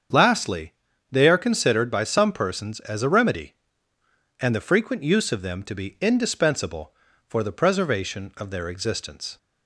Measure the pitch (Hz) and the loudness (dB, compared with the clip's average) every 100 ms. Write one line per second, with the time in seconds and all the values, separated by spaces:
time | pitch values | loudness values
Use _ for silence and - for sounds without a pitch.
0 | _ 135 214 233 - 87 78 _ _ _ | _ 4 6 4 -2 -6 -8 _ _ _
1 | _ 131 147 175 240 220 135 110 120 104 | _ 4 6 6 2 0 2 2 0 -2
2 | 110 - 214 190 98 - 104 110 - 107 | 0 2 2 0 -4 -4 -8 -10 -8 -4
3 | 127 202 233 87 73 _ _ _ _ _ | 2 2 2 -2 -8 _ _ _ _ _
4 | _ _ _ _ 127 110 - 196 220 240 | _ _ _ _ 0 0 2 2 2 -4
5 | 143 214 - 107 92 90 98 95 98 _ | 0 0 0 -4 -4 -8 -8 -8 -10 _
6 | 202 247 233 - 156 135 85 80 76 _ | 0 2 0 0 0 0 -6 -8 -12 _
7 | _ _ _ 113 104 - 175 190 170 104 | _ _ _ -4 -4 0 2 2 0 -2
8 | 92 104 95 - 101 92 87 90 113 98 | -4 -8 -12 -12 -8 -6 -8 -6 -4 -4
9 | - 73 - - _ _ | -8 -12 -14 -14 _ _